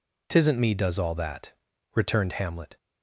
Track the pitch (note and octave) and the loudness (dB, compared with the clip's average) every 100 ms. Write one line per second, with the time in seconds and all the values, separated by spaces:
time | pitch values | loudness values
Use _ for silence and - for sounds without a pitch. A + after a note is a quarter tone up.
0 | _ _ _ E3+ D3+ B2 A#2 G2 F#2+ F#2 | _ _ _ 4 4 2 0 2 0 0
1 | E2+ E2 D#2 C2+ - _ _ _ _ - | -2 -2 -6 -8 -16 _ _ _ _ -2
2 | G#2+ A2 F#2 - F2+ E2+ D2+ - _ _ | 0 0 0 -4 -6 -6 -12 -18 _ _